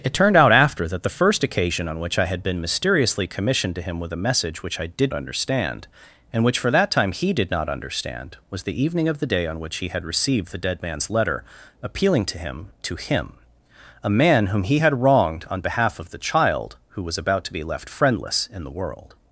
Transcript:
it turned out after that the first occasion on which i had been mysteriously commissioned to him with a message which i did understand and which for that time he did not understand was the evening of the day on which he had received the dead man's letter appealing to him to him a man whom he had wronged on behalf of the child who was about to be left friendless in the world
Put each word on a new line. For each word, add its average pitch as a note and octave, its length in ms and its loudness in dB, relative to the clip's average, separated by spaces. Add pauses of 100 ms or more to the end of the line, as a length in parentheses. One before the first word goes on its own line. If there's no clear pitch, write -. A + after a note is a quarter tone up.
it - 120 -2
turned G3+ 200 4
out C#3+ 160 10
after B2 360 6
that F2+ 160 -4
the G2 60 0
first G3 340 2
occasion F2 440 0
on D#2+ 120 -6
which E2+ 180 -2
i F#2+ 80 4
had F2+ 160 -4
been F2+ 200 -2
mysteriously A#2+ 680 0
commissioned G2 480 -2
to F2+ 80 -6
him E2+ 160 -6
with E2+ 120 -6
a E2+ 120 -6
message F2+ 400 -2
which - 160 -8
i E2 80 -6
did C3 260 -2
understand C#2+ 760 -4 (440)
and A2+ 100 0
which A#2+ 160 2
for B2+ 120 0
that F3 200 2
time G2+ 220 2
he F#3 220 -2
did G#2+ 160 0
not D#2 180 -2
understand C2 720 -8 (120)
was F#2+ 120 -8
the F#2+ 200 -4
evening D#3+ 280 0
of D3 100 -6
the D#3 60 -2
day F2+ 200 0
on D#2+ 140 -6
which D#2+ 160 -8
he F2+ 120 -6
had E2+ 180 -4
received F#2+ 460 -2
the G2 60 -8
dead F2+ 240 -4
man's D#2 280 -6
letter G2+ 340 0 (380)
appealing E3+ 440 0
to - 120 -8
him D#2+ 300 -10 (140)
to - 140 -6
him - 380 -4 (680)
a A2 80 -2
man A2+ 380 6
whom G2+ 160 0
he C3+ 140 2
had D3 260 2
wronged F#2+ 480 4
on F#2+ 100 -2
behalf F#2+ 380 -2
of E2 120 -12
the - 80 -14
child F2 580 0 (140)
who G2+ 120 -8
was E2+ 160 -6
about F#2+ 260 0
to - 80 -12
be D#2 120 -8
left D#2 240 -8
friendless - 640 0
in F#2 100 -10
the C#2 80 -10
world D2+ 460 -10 (160)